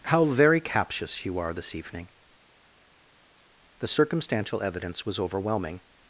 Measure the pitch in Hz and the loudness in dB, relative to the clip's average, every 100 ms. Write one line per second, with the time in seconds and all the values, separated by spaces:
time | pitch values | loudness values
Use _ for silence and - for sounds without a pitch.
0 | - 165 156 127 151 165 - 113 92 - | 2 4 4 6 6 6 2 0 0 -4
1 | 82 - 98 90 85 85 - - - 87 | -6 -6 -4 -4 -4 -4 -6 -8 -10 -12
2 | 87 _ _ _ _ _ _ _ _ _ | -14 _ _ _ _ _ _ _ _ _
3 | _ _ _ _ _ _ _ _ 117 - | _ _ _ _ _ _ _ _ -2 2
4 | 151 170 - 110 104 107 101 87 90 87 | 2 2 -2 -2 -2 -2 -4 -4 -8 -6
5 | - 95 90 95 101 110 80 90 _ _ | -6 -4 -2 -2 -2 -2 -4 -10 _ _